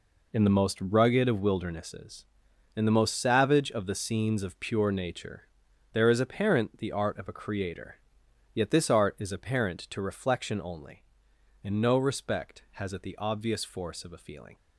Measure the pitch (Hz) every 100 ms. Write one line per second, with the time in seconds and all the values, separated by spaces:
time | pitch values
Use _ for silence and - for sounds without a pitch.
0 | _ _ _ 110 104 98 98 - 95 110
1 | 117 127 123 107 101 95 87 82 - -
2 | - - _ _ _ _ _ - 110 110
3 | 113 - 123 127 135 147 131 117 95 98
4 | - 113 110 107 95 - - 113 104 95
5 | 87 - 82 - _ _ _ _ _ 110
6 | 113 120 127 - 214 147 104 - 110 85
7 | 104 - 95 - - 104 90 82 - -
8 | _ _ _ _ _ 107 107 160 - 113
9 | 101 - 98 95 - 127 101 82 - -
10 | 98 - 131 127 - 104 87 82 71 -
11 | _ _ _ _ _ _ 101 104 120 131
12 | 135 - - 98 - - _ - 98 92
13 | 98 - 107 107 113 107 - 95 87 -
14 | 87 82 - 76 52 - _